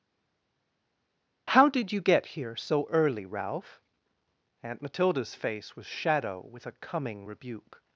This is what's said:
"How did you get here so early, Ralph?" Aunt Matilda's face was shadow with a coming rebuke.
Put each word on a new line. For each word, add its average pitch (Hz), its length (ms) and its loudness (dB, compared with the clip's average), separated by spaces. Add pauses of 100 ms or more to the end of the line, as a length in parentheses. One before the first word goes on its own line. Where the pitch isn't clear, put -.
(1500)
"How 269 140 10
did 247 240 0
you 202 120 -2
get 175 240 4 (100)
here 117 180 -6
so 147 360 0
early, 143 340 2
Ralph?" 101 560 -8 (800)
Aunt 120 200 -8
Matilda's 143 520 0
face 107 400 -6
was 110 120 -14
shadow 123 600 0
with 120 200 -14
a 120 60 -8
coming 117 520 -6
rebuke. 107 580 -12 (140)